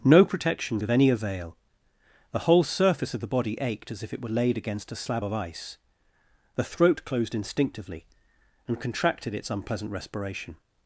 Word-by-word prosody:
No 165 +8 +11
protection 140 - -2
of 105 - -3
any 135 +3 +7
avail. 95 -8 -3 0.8
The - - -2
whole 170 +1 +7
surface 190 +3 +2
of - - -3
the - - -6
body 120 -5 -1
ached 115 -5 -4
as 105 - -9
if 110 - -9
it - - -7
were 120 - -7
laid 120 +1 +1
against 105 -2 -6
a - - -7
slab 115 -3 -3
of 105 +1 -4
ice. 95 -7 -6 0.8
The - - 0
throat 170 -1 +3
closed 120 -4 -2
instinctively, 105 - -3 0.6
and 120 -1 -3
contracted 125 0 -1
its 105 - -6
unpleasant 105 +1 -5
respiration. 100 0 -7
115 Hz, 170 wpm, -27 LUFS, 105-130 Hz, 0.8 s, No